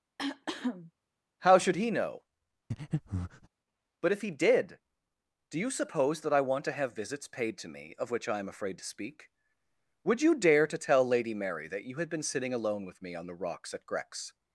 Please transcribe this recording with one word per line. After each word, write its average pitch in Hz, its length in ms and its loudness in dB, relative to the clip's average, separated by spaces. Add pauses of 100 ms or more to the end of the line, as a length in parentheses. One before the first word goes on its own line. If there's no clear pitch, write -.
(1400)
"How 185 160 10
should 180 180 4
he 214 140 0
know?" 101 360 -2 (1800)
"But 175 120 2
if 202 100 -2
he 214 80 -4
did? 160 480 2 (720)
Do 151 80 -6
you 226 120 -2
suppose 156 520 0
that 147 100 0
I 143 80 6
want 135 240 0
to 156 80 -2
have 131 240 -4
visits 113 320 -8
paid 113 300 -4
to - 100 -12
me 73 300 -14
of 120 120 -4
which 117 180 -2
I 107 100 -2
am 101 100 -6
afraid 95 300 -6
to - 60 -16
speak? - 460 -12 (720)
Would 240 180 2
you 330 120 6
dare 156 320 6
to 156 120 -6
tell 131 260 4
Lady 120 300 2
Mary 90 340 -4
that 98 160 -8
you 127 120 -10
had 165 120 -6
been 160 140 -4
sitting 127 320 -4
alone 107 320 -2
with 90 160 -14
me 90 120 -10
on 87 120 -8
the 90 80 -10
rocks 85 400 -8
at 92 100 -12
Grex?" - 480 -8 (220)